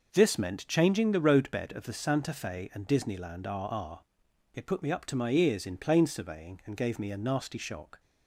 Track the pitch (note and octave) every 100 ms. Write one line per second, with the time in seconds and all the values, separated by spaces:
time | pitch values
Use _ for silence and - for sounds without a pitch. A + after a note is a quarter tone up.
0 | _ - A3 - F2+ F#2+ - E3 F3 G3
1 | A3 G3 D3+ C#3 C3+ G2+ F2 - - A2
2 | - D3 D3 D3 G2+ F2+ F#2+ G#2 F#2+ C#3
3 | A#2 F#2+ F2 F2 G2 G2+ F#2+ A2 D#2+ E2+
4 | _ _ _ _ _ - - F#3+ C#3+ F3
5 | - C3+ A#2 D3 E3+ G2+ G2 F2+ - E3
6 | E3 - F2 D#2+ E2 F#2 - G#2 A#2+ A2+
7 | G2+ G2+ A#2 C3+ - A2+ - D#2 - -
8 | _ _